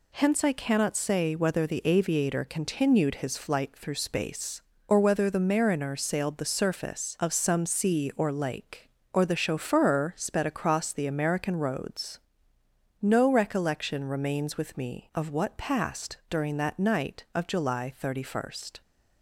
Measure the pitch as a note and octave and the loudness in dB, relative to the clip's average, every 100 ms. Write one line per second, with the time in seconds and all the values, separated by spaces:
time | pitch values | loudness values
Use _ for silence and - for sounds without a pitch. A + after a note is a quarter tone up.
0 | _ - D4 D4+ D4 C4 - G#3+ G#3+ - | _ 2 2 4 0 0 0 2 2 -2
1 | - G3 D#3+ D#3+ D#3+ E3 D#3 D3 D#3 F#3 | 0 2 2 2 2 2 0 0 4 4
2 | G3 D#3 C#3 C3 C3 D#3+ D3+ - C#4 A#3+ | 4 0 0 -2 -4 -6 -6 0 4 6
3 | C#3+ - C3+ - - C#3+ C3+ - - C#3+ | 4 0 -6 -6 -2 -2 -2 -8 -8 -6
4 | - - - - - - _ _ - G#3 | -4 -4 -4 -8 -10 -12 _ _ 2 4
5 | G3+ G3+ G3+ F#3+ F#3 G#3 A3+ E3 C#3 C#3 | 6 4 2 2 2 4 2 2 -2 -4
6 | - D3+ D3 D3+ D3+ - G3 F3 - - | -4 -2 -2 -2 -4 0 0 0 -8 -8
7 | - - E3+ - - E3+ E3+ - G3 E3 | -10 -4 -2 0 2 2 0 0 2 0
8 | C#3 - D#3 C#3+ C#3 A2+ _ - _ _ | -2 -2 -2 0 -4 -6 _ -20 _ _
9 | _ F#3+ F3+ E3+ - D#3 - D4+ B3 C#3 | _ 2 2 2 0 -2 2 4 6 4
10 | D3+ - - E3 D3+ - F3 D#3 - - | 0 -4 -4 -2 -2 -2 0 0 -2 -4
11 | C#3+ C#3+ D#3 F3+ - F3 C#3+ C3+ - - | -4 0 0 0 -2 -2 -2 -4 -8 -10
12 | - - _ _ _ _ _ _ _ _ | -12 -14 _ _ _ _ _ _ _ _
13 | G3+ A3+ C4 B3+ G3+ G3 E3+ D3+ - C#3+ | 2 4 6 4 2 0 0 -2 -4 -6
14 | C#3 C#3 C#3+ C#3+ D3 - D3+ - B2+ - | -4 -2 -2 -2 -4 -4 -6 -6 -8 -8
15 | _ - D#3 D3 G3 - - C4 E3 - | _ -6 -4 -2 -2 -4 -2 -2 -2 -6
16 | - - _ E3 D3+ D3 D3+ - G3+ G3+ | -12 -14 _ -4 -2 -2 -2 0 0 0
17 | C3+ - - E3+ F3 F#3+ C#3 B2 B2+ - | -2 -10 -6 -6 -2 -2 0 -2 -6 -6
18 | C#3 C3 C3 A2+ - - - - _ _ | -6 -4 -6 -8 -8 -12 -16 -18 _ _
19 | _ _ | _ _